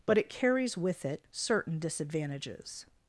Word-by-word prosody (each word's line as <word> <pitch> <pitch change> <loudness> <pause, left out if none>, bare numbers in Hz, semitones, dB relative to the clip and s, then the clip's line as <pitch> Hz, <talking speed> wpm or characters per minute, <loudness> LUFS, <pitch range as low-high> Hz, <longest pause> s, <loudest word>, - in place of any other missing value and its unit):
But 220 0 +6
it 215 - +4
carries 255 -3 +3
with 175 -2 -1
it 145 +3 -4
certain 185 -8 +1
disadvantages. 155 -3 -4
165 Hz, 135 wpm, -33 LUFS, 155-215 Hz, -, But